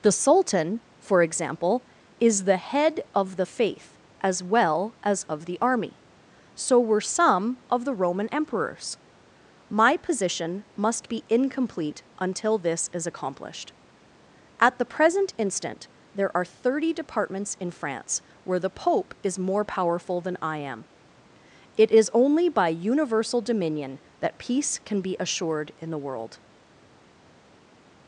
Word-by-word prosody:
The 210 - +6
Sultan, 225 - +4 0.2
for 185 -3 +4
example, 170 - 0 0.3
is 225 -5 +5
the 195 0 +5
head 290 - +1
of 190 -1 0
the 185 -1 0
faith 175 - -3 0.3
as 190 -1 0
well 195 0 +2
as 205 -1 0
of 155 -1 -8
the 175 0 -7
army. 245 -1 0 0.6
So 250 -3 +4
were 220 -3 +3
some 250 - +3
of 245 0 +1
the 280 -1 -2
Roman 190 +1 -1
Emperors. 300 +2 -3 0.7
My 230 +8 +6
position 185 - -3
must 220 +2 -1
be 230 - -6
incomplete 235 - -1 0.2
until 200 +4 0
this 170 -1 -1
is 175 -1 -4
accomplished. - - -9 0.9
At 240 +2 +6
the 245 - 0
present 370 +5 +3
instant 195 -3 -4 0.3
there 195 -3 -2
are 180 0 +1
thirty 300 - -1
departments 210 - -4
in 175 -2 -6
France - - -4 0.2
where 185 -1 -1
the 190 0 -3
Pope 355 - 0
is 190 -2 -2
more 195 +3 0
powerful 175 -1 -2
than 185 0 -5
I 155 -1 -3
am. 135 -6 -9 0.9
It 220 0 +6
is 220 -1 +8
only 295 +9 +5
by 175 - +3
universal 225 - 0
dominion 155 - -3 0.2
that - - -3
peace 275 +4 -1
can 205 -3 -3
be 185 0 -5
assured 160 -4 -2
in 165 0 -10
the 150 -3 -6
world. 115 -5 -9
200 Hz, 140 wpm, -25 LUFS, 175-245 Hz, 0.9 s, is